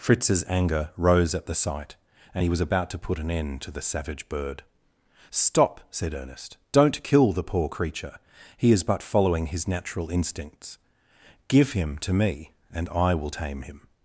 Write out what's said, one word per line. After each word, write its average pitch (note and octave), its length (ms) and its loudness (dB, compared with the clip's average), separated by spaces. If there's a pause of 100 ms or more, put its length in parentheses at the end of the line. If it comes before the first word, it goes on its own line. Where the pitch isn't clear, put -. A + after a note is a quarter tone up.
Fritz's G#2 460 2
anger E2 500 0
rose F2 380 4
at E2+ 100 -6
the D#2 80 -8
sight, D2 420 -6 (380)
and F#2 100 -2
he F2 80 2
was E2+ 120 0
about F2+ 300 0
to E2 80 -8
put E2+ 200 -6
an D#2 100 -6
end D2+ 320 -4
to D2+ 100 -14
the C#2+ 100 -10
savage C#2+ 480 -8
bird. C#2 340 -8 (680)
"Stop," - 580 2
said D#2+ 240 -6
Ernest, C2+ 440 -14 (140)
"don't C#3+ 300 4
kill C3+ 320 4
the E2+ 100 -2
poor E2+ 240 -2
creature, D2+ 520 -8 (380)
he A#2+ 140 6
is G2+ 120 4
but G2 180 0
following F2 460 2
his E2 200 -6
natural F2 440 -6
instincts; - 680 -6 (680)
give C3+ 240 6
him D2+ 260 -2
to F#2 160 -4
me, F2+ 380 0 (200)
and E2 180 -6
I F2 260 2
will D2+ 160 -4
tame C#2+ 320 -8
him." C#2+ 260 -16 (160)